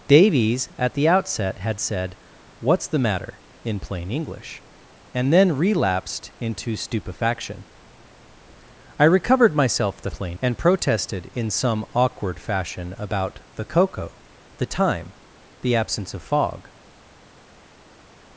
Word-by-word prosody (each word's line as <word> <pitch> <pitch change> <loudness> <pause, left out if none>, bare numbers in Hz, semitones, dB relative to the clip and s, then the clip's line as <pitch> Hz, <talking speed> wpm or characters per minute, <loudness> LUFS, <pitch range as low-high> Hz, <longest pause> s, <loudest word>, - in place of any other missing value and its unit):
Davies 130 - +6
at 125 -1 0
the 145 +2 +3
outset 135 - +2
had 105 +2 -3
said, 95 -4 -2 0.4
"What's 160 +10 +2
the 155 - 0
matter?" 105 -8 -2 0.2
in 110 -3 -3
plain 90 -2 -7
English, 150 +7 -7 0.5
and 125 +2 +1
then 185 +2 +7
relapsed 150 - 0
into 115 0 -4
stupefaction. 115 +2 -4 1.3
I 150 - +8
recovered 210 +5 +6
myself 125 -8 +1
the 100 - -5
plain, 90 -2 -8
and 125 -2 0
protested 110 - +1
in 115 -3 -3
some 110 0 0
awkward 120 -7 0
fashion 95 -3 -5
about 100 -2 -4 0.2
the 110 - -5
cocoa, 175 +5 0 0.4
the - - -2
time, - - -1 0.5
the 125 -1 +1
absence 110 -3 -1
of 95 -4 -9
fog. 80 - -1
115 Hz, 120 wpm, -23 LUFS, 100-150 Hz, 1.3 s, I